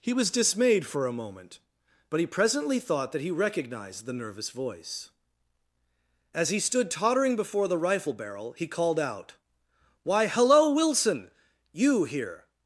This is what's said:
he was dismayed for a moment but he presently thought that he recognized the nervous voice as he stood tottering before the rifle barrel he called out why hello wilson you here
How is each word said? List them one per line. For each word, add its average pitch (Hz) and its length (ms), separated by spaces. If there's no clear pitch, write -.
he 240 120
was 240 180
dismayed 226 540
for 139 200
a 123 80
moment 98 460
but 156 100
he 170 60
presently 262 540
thought 143 320
that 143 100
he 175 100
recognized 123 720
the 127 80
nervous 107 360
voice 117 640
as 160 160
he 202 100
stood 240 300
tottering 247 460
before 202 320
the 180 100
rifle 175 360
barrel 104 420
he 170 120
called 170 320
out 120 340
why 208 240
hello 285 460
wilson 240 580
you 233 320
here 107 440